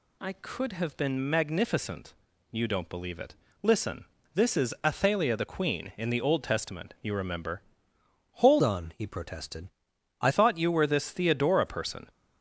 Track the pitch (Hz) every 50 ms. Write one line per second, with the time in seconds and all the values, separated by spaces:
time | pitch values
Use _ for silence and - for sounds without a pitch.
0 | _ _ _ _ - 190 190 _ - - - - 262 247 196 170 180 151 - -
1 | 147 135 131 131 135 139 156 165 156 147 156 175 233 - - 143 - - 87 -
2 | - - - _ _ _ _ _ _ _ - 110 117 107 104 92 85 - - 87
3 | 90 90 87 85 - - - _ _ _ _ _ - 208 226 - - - - -
4 | - _ _ _ _ _ _ 175 226 240 - 170 131 117 - - - 151 143 -
5 | - 196 208 202 170 127 113 107 107 - - - 190 156 98 78 - - - -
6 | 113 117 120 120 - 143 165 151 - - 110 107 - - 98 85 82 - - _
7 | - 107 104 101 95 92 87 82 80 82 87 - _ _ _ _ _ _ _ _
8 | _ _ _ _ _ _ _ - - 262 294 294 156 117 98 87 85 85 - _
9 | 110 98 - 92 - - - 80 - - - 80 87 - _ _ _ _ _ _
10 | _ _ _ _ - 131 - - 214 240 165 165 165 170 170 160 151 143 147 143
11 | - - - - 180 170 156 127 139 160 190 165 107 - - 85 80 - - -
12 | - - _ _ _ _ _ _